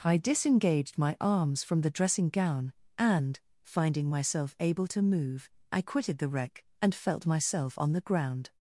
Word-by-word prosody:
I 170 0 +5
disengaged 200 - +3
my 150 -1 +1
arms 170 -9 +1
from 170 -2 +1
the 155 0 0
dressing 185 +2 +2
gown, 150 -7 -1 0.2
and, 165 -13 +2 0.2
finding 150 -3 0
myself 145 0 -1
able 170 +3 0
to 205 +3 -2
move, 145 -10 0 0.2
I 185 - +1
quitted 210 - -3
the 145 - -2
wreck, 130 -2 -5 0.2
and 200 -3 +3
felt 185 -2 -3
myself 150 -5 0
on 150 +1 +1
the 180 - 0
ground. 135 -10 -2
160 Hz, 165 wpm, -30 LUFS, 140-185 Hz, 0.2 s, I